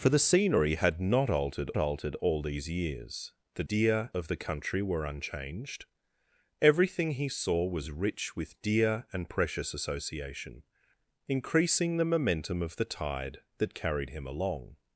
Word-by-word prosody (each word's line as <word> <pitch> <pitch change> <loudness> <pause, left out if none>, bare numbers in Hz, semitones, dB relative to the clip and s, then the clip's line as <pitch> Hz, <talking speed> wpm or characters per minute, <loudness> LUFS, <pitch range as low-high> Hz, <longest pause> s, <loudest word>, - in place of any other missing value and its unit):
For 130 - +6
the 150 - +6
scenery 160 - +6
had 85 0 +2
not 125 +9 +3
altered 70 -1 -1
altered 75 -1 -1
all 75 - +2
these 75 +1 -5
years, 80 -8 -5 0.2
the - - -2
dear 110 +2 +2
of 90 -3 -4
the - - -2
country 90 +6 -3
were 90 -6 -1
unchanged, 75 - -7 0.8
everything 165 +1 +6
he 140 0 -2
saw 85 -9 0
was 80 -4 -4
rich 100 +8 -3
with - - -7
dear 110 +2 +2
and 90 -3 -5
precious - - -1
association, 70 -2 -6 0.6
increasing 165 +5 +3
the 165 - +3
momentum 90 - +1
of 85 0 -5
the - - 0
tide 70 -3 -5 0.2
that - - -1
carried 70 -5 -2
him 70 -1 -9
along. 75 -1 -4
90 Hz, 150 wpm, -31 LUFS, -, 0.8 s, For